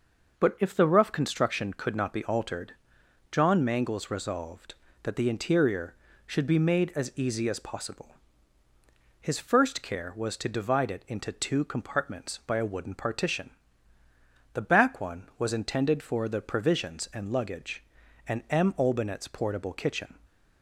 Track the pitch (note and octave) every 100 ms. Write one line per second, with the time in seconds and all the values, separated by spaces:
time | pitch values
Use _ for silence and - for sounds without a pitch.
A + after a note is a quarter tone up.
0 | _ _ _ _ E3+ - F#3+ - E3 F#3
1 | G#3+ - C3 - A#2+ - G2+ F#2+ - G#2+
2 | G2 G#2+ - A2+ A2 F2 F#2 - _ _
3 | _ _ _ - D#3+ F#3+ B2 A#2 A#2 G#2+
4 | - G2 G#2+ F2+ E2 F2+ - - _ _
5 | - G#2 A#2+ A2+ - E3+ C3+ F#2 E2+ -
6 | _ - - - C#3 D#3+ D#3+ F3 F3 D3+
7 | B2 - B2+ A2+ A#2 G#2 - - - -
8 | - - _ _ _ _ _ _ _ _
9 | _ _ - C#3 - B3 C4+ - - F#2
10 | F2 G2+ A2 - A#2 A2 G#2 C3+ A#2+ F2+
11 | - A2 - - - C#3 D3+ B2+ - C#3
12 | - F2+ - - - A2+ A2 F#2 F2+ F#2+
13 | A#2 - F3 - - _ _ _ _ _
14 | _ _ _ _ _ - G#2+ F3+ B3+ -
15 | F2+ F2 G2 _ A#2 A2+ G#2 C3+ C#3 D3+
16 | - A#2 A2 G#2+ - A2+ B2 E3+ E2+ E2
17 | - A2+ G2+ B2 G#2 E2+ - - _ _
18 | - - - A#2 - D#3 F#3+ F#3+ B2+ A#2+
19 | G#2+ F#2+ - - A2 G2+ F#2+ - - -
20 | - - - _ _ _